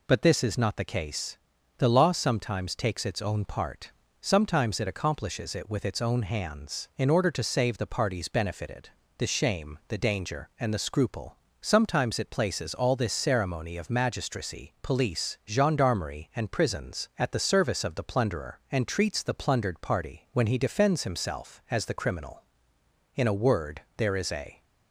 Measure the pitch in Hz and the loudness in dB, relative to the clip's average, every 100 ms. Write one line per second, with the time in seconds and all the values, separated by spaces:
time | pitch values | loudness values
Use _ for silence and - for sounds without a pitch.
0 | - 123 170 151 117 123 113 - 95 95 | 4 4 6 4 0 0 0 0 -4 -4
1 | 76 - - - _ _ _ _ 123 120 | -4 -6 -10 -12 _ _ _ _ 4 6
2 | 165 170 143 110 - 95 92 - 113 - | 6 4 0 0 -2 -4 -4 -2 -2 -2
3 | 107 - 107 107 101 - 78 - - _ | -6 -4 -2 0 -2 -4 -4 -6 -18 _
4 | _ _ - 196 214 165 117 - 98 - | _ _ 2 4 4 2 2 0 -4 0
5 | 151 151 98 - 85 95 92 104 - - | -2 0 -4 -6 -6 -8 -4 -4 -2 -2
6 | 117 123 95 107 85 73 71 - - - | 0 0 0 -4 -4 -8 -10 -10 -10 0
7 | 135 170 180 - 113 - 123 113 101 - | 2 4 2 -2 -2 0 0 0 -4 0
8 | 107 90 82 120 104 - 78 - - _ | -2 -2 -2 0 -2 -4 -10 -12 -18 _
9 | _ - 113 - 139 90 76 76 _ 107 | _ -4 -2 2 0 0 -6 -14 _ -2
10 | 120 101 87 73 - _ 110 104 - - | 0 0 -4 -8 -12 _ -2 -2 0 0
11 | 123 - 62 - _ _ - 214 226 160 | 0 -2 -12 -16 _ _ 4 4 6 2
12 | 120 - 107 - 107 - 78 - 123 131 | 0 -2 -4 0 0 -2 -8 0 0 2
13 | 117 - - 127 92 82 82 85 80 117 | 0 0 2 2 2 -4 -6 -8 -2 0
14 | 127 - - - - - - _ - 127 | 0 -2 -6 -8 -8 -10 -14 _ -2 2
15 | 120 82 - - - 107 143 147 131 110 | 2 0 -6 -8 -4 2 4 6 4 4
16 | 76 73 78 - 110 - 160 78 65 - | -2 -8 -8 -6 -4 2 0 0 -8 -10
17 | - - 131 113 - 196 160 - 95 80 | -10 -4 -2 0 2 2 2 0 -4 -6
18 | - 135 110 85 62 - _ 135 117 - | -2 0 0 -2 -8 -12 _ -2 0 2
19 | 214 - - - - 127 101 82 - 104 | 0 0 -4 -2 0 2 0 -4 -2 -2
20 | 76 67 _ 127 110 127 131 - 208 175 | -2 -12 _ 2 2 2 0 4 4 4
21 | - 87 - 67 - - _ 117 - - | -2 -4 -4 -6 -10 -20 _ -2 -2 -2
22 | 131 87 71 - _ _ _ _ _ _ | -2 -2 -8 -14 _ _ _ _ _ _
23 | _ - 117 101 123 101 73 73 _ - | _ 0 0 4 4 2 0 -10 _ -2
24 | 107 95 87 78 69 - _ _ _ | 0 0 -2 -6 -8 -16 _ _ _